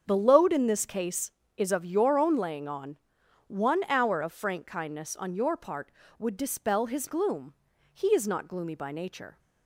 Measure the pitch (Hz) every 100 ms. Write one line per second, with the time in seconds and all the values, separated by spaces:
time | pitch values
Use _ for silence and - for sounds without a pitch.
0 | - 196 214 285 359 311 240 208 - 196
1 | 175 - - _ _ - 190 190 175 190
2 | 247 285 320 294 175 147 143 143 139 151
3 | _ _ _ _ _ 202 226 339 - 269
4 | 240 170 160 - 208 180 - 180 156 151
5 | 156 - 185 180 269 339 - 143 139 _
6 | - _ 226 190 269 - 226 202 233 277
7 | - 311 392 170 131 _ _ _ _ -
8 | 392 403 208 175 - 180 170 156 139 147
9 | 185 - - - _ _